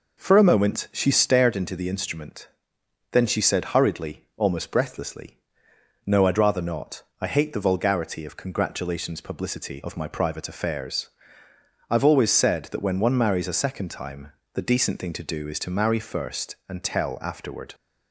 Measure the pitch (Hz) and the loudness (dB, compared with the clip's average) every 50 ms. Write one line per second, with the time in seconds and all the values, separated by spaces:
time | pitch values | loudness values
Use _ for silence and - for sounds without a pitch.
0 | _ _ _ _ - - 190 208 208 185 117 101 101 104 113 - - - - - | _ _ _ _ 4 6 8 8 10 8 6 6 4 2 2 -2 -8 -8 -8 0
1 | - 143 131 - - - 131 127 127 120 104 101 92 - 95 82 90 90 95 101 | 0 2 2 2 4 4 4 6 6 4 2 0 -4 -4 -4 -4 -2 -2 -2 -4
2 | - - - 80 76 - _ - - _ _ _ _ _ _ _ _ _ _ _ | -6 -8 -8 -10 -10 -12 _ -18 -20 _ _ _ _ _ _ _ _ _ _ _
3 | _ _ - 123 120 113 - 110 101 - 104 92 87 - - 131 139 110 85 - | _ _ 2 2 2 4 0 0 2 2 2 0 -2 2 2 4 4 4 0 -2
4 | 82 78 76 - _ _ _ - 107 98 90 85 - - - 117 139 135 - - | -8 -8 -10 -12 _ _ _ 0 0 2 2 0 -6 0 0 0 0 0 -6 -10
5 | 71 - - - - - _ _ _ _ _ _ _ _ _ _ _ _ _ _ | -10 -10 -10 -14 -16 -16 _ _ _ _ _ _ _ _ _ _ _ _ _ _
6 | _ 101 101 101 95 92 90 104 107 104 95 92 85 87 85 76 - - - - | _ 2 4 6 6 4 4 4 2 2 2 0 -4 -4 -6 -6 -8 -10 -14 -18
7 | _ _ _ _ 104 95 - 143 156 151 - 104 95 98 92 90 - 101 98 90 | _ _ _ _ -8 0 2 0 0 2 -2 0 2 2 2 2 2 0 0 0
8 | 82 - - - 78 73 - - - 95 87 - 98 82 - - 92 87 87 82 | -2 -6 -8 -10 -10 -10 -12 -10 -10 -4 0 0 0 0 -2 -6 -4 -2 -4 -4
9 | - - 82 - - - 85 76 92 90 - 80 - - 71 69 73 87 - 85 | -4 -8 -8 -10 -8 -10 -6 -6 -6 -6 -6 -10 -10 -10 -10 -8 -8 -8 -6 -6
10 | 78 76 - - 92 80 78 80 - - - - - 87 78 71 65 67 - - | -8 -6 -2 -2 -2 -2 -2 -6 -10 -10 -8 -6 -4 -4 -4 -4 -6 -6 -8 -8
11 | - _ _ _ _ - - - - _ _ _ _ _ _ _ _ _ 120 113 | -8 _ _ _ _ -20 -20 -20 -20 _ _ _ _ _ _ _ _ _ 2 4
12 | 131 147 151 139 117 104 - - - 110 90 82 73 - - - - 95 92 95 | 6 6 6 6 4 4 2 2 2 2 0 0 -4 -6 -8 -4 -2 -2 0 2
13 | 101 123 131 127 120 107 95 90 85 90 85 - - 135 - - 98 85 - - | 2 2 2 4 2 2 2 0 0 -2 -2 -2 -2 -4 -4 -4 -8 -8 -6 -8
14 | 69 69 69 71 71 73 _ _ _ _ _ 98 87 - 123 123 - - - - | -10 -10 -10 -12 -14 -16 _ _ _ _ _ -6 0 0 0 2 2 -2 -2 -4
15 | - 87 80 - 78 - 82 76 76 76 76 - - 92 90 98 107 113 113 113 | -6 -6 -6 -8 -8 -6 -6 -6 -6 -6 -6 -6 -6 -4 -2 0 0 0 0 -2
16 | - - - 85 69 64 - - - - - _ _ - 95 90 - - - 98 | -4 -4 -6 -6 -6 -6 -8 -8 -10 -10 -12 _ _ -10 -10 -8 -8 -4 -2 -2
17 | 80 71 64 - - 85 82 - - - 67 65 67 - - _ _ _ _ _ | -2 -2 -6 -6 -8 -8 -8 -8 -10 -10 -10 -10 -12 -14 -16 _ _ _ _ _
18 | _ _ | _ _